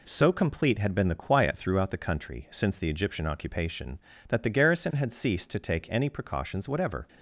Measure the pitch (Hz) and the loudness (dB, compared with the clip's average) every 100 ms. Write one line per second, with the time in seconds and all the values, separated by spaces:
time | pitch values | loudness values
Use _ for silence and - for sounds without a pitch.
0 | - - 156 185 165 - 151 101 101 95 | -4 4 4 4 0 2 2 4 2 4
1 | 92 80 - 139 78 - 92 95 95 92 | 2 0 2 4 4 0 0 2 2 -2
2 | - 78 - 60 69 - 104 - 82 78 | -2 -2 -4 -12 -8 -2 0 0 -2 0
3 | 98 - 78 76 80 87 82 - 64 65 | -2 -2 -4 -4 -6 -4 -4 -6 -10 -12
4 | - - - 120 117 117 151 170 - 143 | -14 -20 -4 -2 0 4 4 4 0 -2
5 | 131 - - 87 - 104 - 82 - 117 | -2 -2 0 0 -2 -6 -2 -2 0 -2
6 | 139 - - 69 67 95 113 151 170 64 | -2 -4 -6 -6 -4 -6 -4 -4 -2 -4
7 | - - | -10 -18